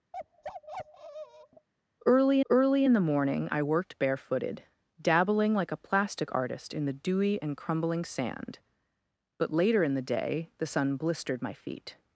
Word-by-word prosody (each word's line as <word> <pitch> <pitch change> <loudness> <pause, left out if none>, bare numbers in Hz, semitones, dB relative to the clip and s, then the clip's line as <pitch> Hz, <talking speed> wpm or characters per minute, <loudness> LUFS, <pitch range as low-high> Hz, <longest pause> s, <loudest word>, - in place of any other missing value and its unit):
Early 270 +2 +6
early 270 +2 +5
in 260 -2 +6
the 220 - +5
morning 140 - 0
I 150 - 0
worked 160 +5 -2
barefooted, 135 -1 -2 0.4
dabbling 210 +6 +3
like 185 -6 -1
a 155 - -4
plastic 195 -6 -1
artist 130 -1 -4
in 150 -2 -3
the 140 - -2
dewy 195 +8 -1
and 150 -2 -5
crumbling 165 +2 -2
sand, - - -7 0.8
but - - -2
later 190 +3 +4
in 140 -3 0
the 135 - -1
day 155 +5 -3
the 160 - -3
sun 140 -1 -1
blistered 155 -4 -3
my - - -6
feet. - - -12
165 Hz, 145 wpm, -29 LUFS, 140-205 Hz, 0.8 s, Early